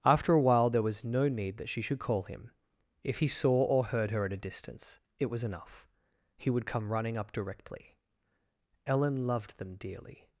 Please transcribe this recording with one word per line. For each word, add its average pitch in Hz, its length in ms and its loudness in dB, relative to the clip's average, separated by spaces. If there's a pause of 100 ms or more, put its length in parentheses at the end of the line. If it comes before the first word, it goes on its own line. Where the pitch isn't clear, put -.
After 147 300 6
a 156 80 8
while 123 280 6
there 120 120 4
was 107 220 -2
no 123 240 2
need 104 300 -2
that - 120 -10
she - 120 -6
should 131 180 -4
call 101 240 0
him; - 280 -12 (520)
if - 160 -4
he 156 80 2
saw 127 360 4
or 131 220 2
heard 107 260 -2
her 107 140 0
at 98 80 -4
a 98 40 -6
distance - 640 -10 (200)
it 135 80 0
was 113 160 -4
enough; - 440 -10 (500)
he - 120 -2
would 120 160 0
come 107 260 -4
running 113 260 -2
up 104 140 -6
directly. - 680 -8 (880)
Ellen 135 400 2
loved 120 300 -2
them 95 180 -10
dearly. - 520 -12 (140)